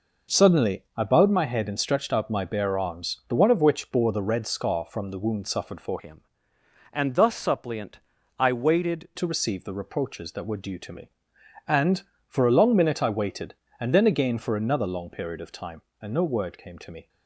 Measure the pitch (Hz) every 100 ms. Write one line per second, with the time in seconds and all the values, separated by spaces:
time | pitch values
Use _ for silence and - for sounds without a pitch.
0 | _ _ _ - 196 165 113 92 _ -
1 | 110 131 202 196 139 120 107 101 - 143
2 | - 117 107 107 92 104 101 95 92 85
3 | 87 - _ 120 214 214 151 - - 127
4 | 117 107 98 117 110 - 113 85 82 110
5 | 98 95 107 107 92 107 - 98 - 92
6 | 80 78 _ _ _ _ _ _ _ -
7 | 139 127 226 - - 139 120 113 101 -
8 | _ _ _ - 131 123 139 170 170 165
9 | - - 175 - - 95 - 98 98 151
10 | 135 - 85 - 95 104 98 90 - 87
11 | - _ _ _ - - - 147 156 190
12 | _ _ _ - 123 127 226 214 160 143
13 | 123 107 101 - 90 - _ _ 120 165
14 | 226 147 131 117 - 107 110 139 98 92
15 | 87 - 85 82 82 - 87 82 _ _
16 | 104 131 175 117 90 - 95 87 - 82
17 | - _